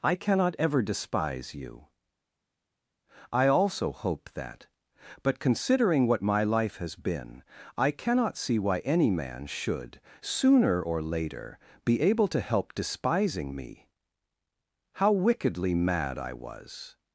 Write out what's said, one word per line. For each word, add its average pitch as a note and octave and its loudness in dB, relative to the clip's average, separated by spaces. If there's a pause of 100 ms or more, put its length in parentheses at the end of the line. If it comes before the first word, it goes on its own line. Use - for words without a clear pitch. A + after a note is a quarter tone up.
"I F3 2
cannot F#3 2
ever D3 2
despise D#2+ -4
you." B1+ -12 (1400)
"I C3 2
also C3+ 2
hope - -4
that. B1 -12 (560)
But C3+ 0
considering D#3 2
what A2+ 2
my G#2 2
life A2 0
has E2+ -6
been, B1+ -6 (320)
I D3 0
cannot A#3+ -2
see A2+ -2
why F#2+ 0
any D3+ 2
man C#2 -4
should, C2+ -6 (200)
sooner G3 4
or E2 -2
later, D#2 -4 (260)
be A#2 2
able F3+ 2
to - -2
help - -2
despising G2+ -2
me... A#1+ -12 (1040)
How G#3 2
wickedly G2+ 0
mad E2+ 0
I B1+ -8
was! A#1 -14 (180)